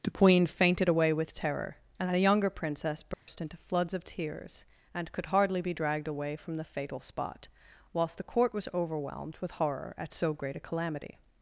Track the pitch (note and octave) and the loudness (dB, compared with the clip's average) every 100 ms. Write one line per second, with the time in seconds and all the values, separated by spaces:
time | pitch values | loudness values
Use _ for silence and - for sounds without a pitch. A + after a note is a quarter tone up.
0 | - - F#3+ F3+ F3 - F3+ F3 F3+ E3 | -4 6 8 8 6 4 4 4 4 4
1 | D#3+ D#3 D#3+ - D#3 C3+ - - _ _ | 4 2 -2 -2 -4 -2 -6 -10 _ _
2 | F3+ F3+ G3 G#3 G3 - D#3 D3 D#3+ D3+ | 0 4 6 4 2 -2 -4 -2 -4 -4
3 | - - - - D#3 E3+ - F3 F3 F#3 | -8 -10 -8 -8 -8 -10 -2 0 0 -4
4 | - - D3+ - - - - _ _ F3+ | -6 -6 -6 -6 -10 -12 -12 _ _ -8
5 | E3 - - F#3+ G3 F#3 F3 E3+ D3+ D3+ | -6 -8 2 4 4 2 -2 -2 -2 -2
6 | D3+ C#3+ C#3+ D3+ - D#3+ D#3 - C#3 C3+ | -4 -4 -4 -6 -6 -6 -6 -8 -6 -8
7 | - - - - - _ - - _ E3+ | -8 -6 -6 -8 -18 _ -20 -20 _ -2
8 | E3 - - A#3 A#3+ G#3 - F3+ E3 D#3 | -2 -2 -4 0 0 0 -4 -2 -2 -4
9 | C#3 - C#3+ E3 F3 - D3+ C#3 - - | -6 -8 -10 -8 -10 -2 -2 0 -8 -10
10 | D#3+ - E3 D3+ C#3 C#3 - E3 E3+ D3 | -6 -2 -2 -2 -6 -8 -6 -4 -4 -4
11 | - - _ _ | -8 -16 _ _